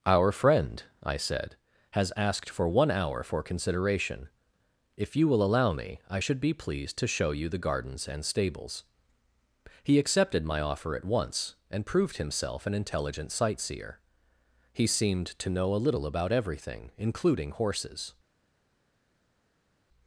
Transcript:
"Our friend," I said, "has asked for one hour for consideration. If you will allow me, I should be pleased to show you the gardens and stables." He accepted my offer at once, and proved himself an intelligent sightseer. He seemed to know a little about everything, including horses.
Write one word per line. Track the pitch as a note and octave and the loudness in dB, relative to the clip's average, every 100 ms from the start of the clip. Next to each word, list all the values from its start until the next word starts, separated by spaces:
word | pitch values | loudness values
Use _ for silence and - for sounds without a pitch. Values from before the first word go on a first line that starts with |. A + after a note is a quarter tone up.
"Our | - F#2 F#2+ | 6 6 6
friend," | - C3 D3 C2+ A1 - _ | 4 6 6 2 -6 -14 _
I | - C#2+ | -4 -4
said, | - C#2 - - _ _ _ | -2 -4 -4 -12 _ _ _
"has | G#2 F#2 - | 0 0 0
asked | G#2 G2 - | 0 0 -6
for | - E2+ | -2 2
one | G2 D3 | 4 4
hour | F#2+ E2 B1 | 2 0 -2
for | - D#2+ | -2 -4
consideration. | - E2+ - F2 G2 G2 - - D2 _ _ _ _ _ _ - | -2 -4 0 0 2 0 -2 -6 -12 _ _ _ _ _ _ -8
If | G#2 | -2
you | C#3+ D#3+ | 2 4
will | A#2+ | 6
allow | G2 A#2+ A#2+ | 6 4 2
me, | D2 A#1 F#2 - | 0 -6 -12 -6
I | G2 | -4
should | - C3 | 0 0
be | D3 | 0
pleased | D#3+ - C#2+ C#2 - | -2 -4 -4 -6 -4
to | E2 | -4
show | - E2+ | 0 0
you | D2 D#2+ | 0 -2
the | F2 | -2
gardens | E2 C#2 B1 C2 - | 0 -2 -4 -8 -8
and | D2 | -6
stables." | D2+ - F#2+ - - - _ _ _ _ _ _ _ _ - - | -2 0 0 -2 -10 -12 _ _ _ _ _ _ _ _ -20 -8
He | - C#3+ | 4 4
accepted | C#3 G3 G3 E2 | 6 2 4 2
my | D#2 D2+ | 0 0
offer | D2 C#2+ E2 C2 | 0 -2 -4 -6
at | |
once, | F#2 A2+ C2 - - - _ | 0 0 0 -4 -6 -12 _
and | G2+ G#2 | -6 0
proved | F3+ G3 - | 0 0 -2
himself | D2 - B1+ B1 - | -4 -2 -4 -4 -2
an | |
intelligent | G2+ G2+ D#2 D2 D2+ D2+ | -2 -2 -2 -2 -4 -8
sightseer. | - A2+ - - - G#1 - _ _ _ _ _ _ _ | 0 0 0 -6 -8 -10 -14 _ _ _ _ _ _ _
He | - A#2 | 0 0
seemed | - G#2 F#2 F2 - | 2 2 2 -2 -6
to | G2 | -2
know | F2+ F#2 | 0 2
a | G2+ | 2
little | C3 A#2 D2+ | 2 0 -2
about | E2 F2+ | -2 0
everything, | B2 G2 D2 - A1 A#1+ - | 0 0 -6 -8 -12 -14 -4
including | A2 - F3+ A#2+ D2 | -4 0 0 0 -2
horses. | - G#2+ F#2+ - - - _ _ _ _ _ _ _ _ _ _ _ _ _ _ _ _ _ _ _ | -2 -2 -2 -8 -10 -14 _ _ _ _ _ _ _ _ _ _ _ _ _ _ _ _ _ _ _